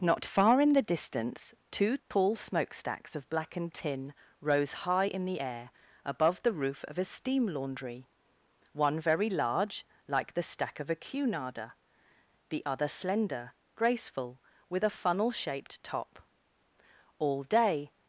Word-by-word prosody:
Not 170 -1 +3
far 220 +6 +6
in 290 0 +7
the 275 - +7
distance 150 - -2 0.2
two 210 +6 +2
tall 200 -5 +2
smokestacks 220 - -3
of 145 -3 -8
blackened 160 +1 -4
tin 140 -2 -4 0.3
rose 145 -1 +2
high 180 +2 +2
in 190 -1 -1
the 185 -4 -3
air, 125 -2 -6 0.3
above 160 +6 +2
the 240 -2 +4
roof 135 -4 -3
of - - -10
a 185 - +2
steam 260 +4 +2
laundry, 135 -5 -6 0.7
one 150 +1 +2
very 160 +7 +3
large 190 - 0 0.2
like 135 -2 0
the 175 - 0
stack 150 - -1
of 150 - -4
a 165 - 0
Cunarder, 130 - -4 0.7
the 155 - -3
other 145 +1 -1
slender, 185 - 0 0.2
graceful, 135 - 0 0.3
with 185 +3 -2
a 215 - +5
funnel 200 +4 +1
shaped 140 - -5
top. - - -6 1.0
All 140 -2 0
day 160 -7 +3
160 Hz, 145 wpm, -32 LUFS, 140-200 Hz, 1.0 s, in